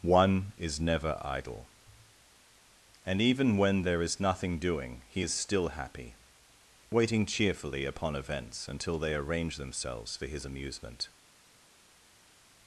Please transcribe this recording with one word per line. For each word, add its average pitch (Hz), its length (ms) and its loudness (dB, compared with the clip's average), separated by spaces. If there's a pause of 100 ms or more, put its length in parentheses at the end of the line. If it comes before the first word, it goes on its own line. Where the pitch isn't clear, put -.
One 92 560 6
is 80 220 -4
never 80 420 2
idle." 64 480 -8 (1400)
And 95 160 2
even 123 380 4
when 98 240 4
there 87 180 2
is 85 180 -2
nothing 92 380 0
doing 71 500 -4
he - 140 -4
is 87 140 -2
still 92 360 0
happy, 67 460 -10 (760)
waiting 113 360 4
cheerfully 82 600 0
upon 76 300 -4
events 69 540 -6
until 82 280 -4
they 78 180 0
arrange 80 420 -2
themselves 64 580 -8
for - 120 -8
his 69 180 -8
amusement. 67 640 -10 (1600)